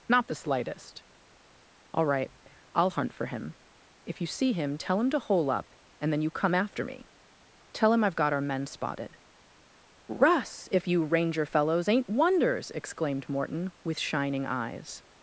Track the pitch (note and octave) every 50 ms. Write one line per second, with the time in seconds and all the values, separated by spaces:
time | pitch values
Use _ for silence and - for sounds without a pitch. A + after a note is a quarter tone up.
0 | _ - A#3+ B3+ A#3+ - D#3 - - D3+ C3+ B2+ A#2+ - D#3 - - - - -
1 | - - - - _ _ - - - - - - - - - - - - - E3
2 | E3 D3 C#3 C3+ C3 - - - - - - - - - - E3+ F3 F#3+ - D#3+
3 | C3 - - - - - C#3 A2+ C3+ D3+ D#3 - - - - - - - _ _
4 | - - - - F3 - - - C4 C4 A3 F3 D3+ C#3 C#3+ D3+ - - F#3 G3+
5 | A#3 C4+ C#4+ C#4 - - G3+ F3 D3+ C3+ B2 G#2 - - - - - - - -
6 | D3+ D#3 D3+ D3+ D#3 D#3 - - - F3 F3 F3+ G3+ G3+ - - A2+ B1 - -
7 | - - - - - - - - - - - - - - - - A3 G#3+ A3+ A#3
8 | A3 G3 E3 - D3+ D3 D3 C#3 C#3+ C#3+ C#3 C3+ C#3 - - - - - - -
9 | A2+ - - - - - - - - - - - - - - - - - - -
10 | - - - G#3 B3+ D#4+ F4+ B3+ G#3 - - - - - - F#3 - F3+ F3 F3
11 | D#3+ D3 E3 E3 E3+ E3 D3+ D#3+ D3+ - - D#3 D3 D#3 E3 F3 E3+ G#3 A3 C4
12 | B3 - G#3 A#3+ D#4 F4+ F#4+ F4+ B3+ D#3+ B2 F#2 G#2+ - - D3+ - - - -
13 | E3 C#3+ C#3 C3+ C#3 - C#3 C#3 C3+ - - D#3+ F3+ F#3+ - - - E3+ D#3+ -
14 | - - - D3 C#3 C#3 C#3 C3+ C3+ - B2+ B2+ A2+ A#2 - - C#3+ - - -
15 | - - - -